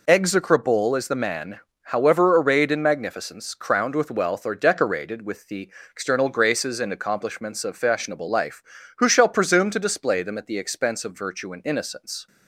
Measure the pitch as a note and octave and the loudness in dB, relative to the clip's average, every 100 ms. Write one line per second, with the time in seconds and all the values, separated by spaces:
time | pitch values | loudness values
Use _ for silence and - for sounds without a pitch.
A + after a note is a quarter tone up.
0 | - F#3+ F#3 F#3 - D3+ B2+ A2 A2 C3+ | 6 4 4 0 4 2 4 2 2 -2
1 | - C3+ A2 E2 E2+ G2+ _ _ - B2 | -2 -4 -2 -4 -10 -14 _ _ -4 2
2 | C#3+ E3 F3+ E3+ C#3 C#3 D3 D3+ D3+ D3 | 4 6 6 6 4 2 2 2 0 0
3 | G2+ F#2 - F#2 - - - G#2 A#2+ D3 | -4 -10 -14 -14 -14 -12 -2 0 0 -2
4 | D3 A2 F2 G2 A2+ G2+ D3+ F3+ A#2+ D#2+ | -2 -2 -2 -2 -6 0 0 2 0 0
5 | D2+ A2+ G#2 G2 _ G2+ F#2+ - - - | -6 -10 -10 -10 _ -12 -12 -18 -20 -10
6 | - C3 C3+ B2 A2 A#2 C3+ A#2+ A2 F#2 | -2 0 0 2 2 2 -4 -4 -6 -4
7 | G#2 G#2+ A2 - G#2+ G#2 G#2 F2+ A#2+ A2+ | -4 -4 -4 -8 -10 -8 -8 -2 0 0
8 | - E2+ F2 A2 D2+ - _ - - - | -4 -8 -2 -2 -2 -10 _ -20 -20 -2
9 | A#3+ - A3 A3 F3 F3+ G3+ G#3 G3+ - | 2 6 4 2 2 2 2 -2 -4 -4
10 | C3 F#2 F2+ G#2+ - G#2 F#2+ - A#2+ A2 | -2 -2 -2 -8 -6 -6 -6 -4 -4 -2
11 | G#2+ F2+ G2 F2+ G2 F2+ C#3+ C#3 - - | -10 -8 -8 -8 -12 -8 -4 -4 -6 -12
12 | - - - _ | -14 -14 -16 _